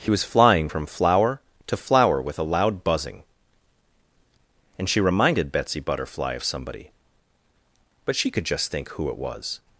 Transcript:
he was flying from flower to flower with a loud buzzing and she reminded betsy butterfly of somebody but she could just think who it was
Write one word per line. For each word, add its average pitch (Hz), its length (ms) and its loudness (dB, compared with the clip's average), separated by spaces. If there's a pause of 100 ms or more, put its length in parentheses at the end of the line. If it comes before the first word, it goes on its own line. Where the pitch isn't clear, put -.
he - 100 0
was 104 140 2
flying 101 460 6
from 76 180 -6
flower 98 560 2 (240)
to - 100 -2
flower 107 460 2
with 73 160 -6
a 82 60 -2
loud 90 400 0
buzzing 73 400 -2 (1500)
and 92 100 -4
she - 120 2
reminded 95 520 2
betsy 73 280 -4
butterfly 67 540 -6
of 62 100 -10
somebody - 480 -10 (1120)
but 135 100 -2
she - 140 -2
could 95 140 -2
just - 260 -4
think 71 200 -6
who 73 200 -4
it 55 80 -8
was 62 440 -10 (200)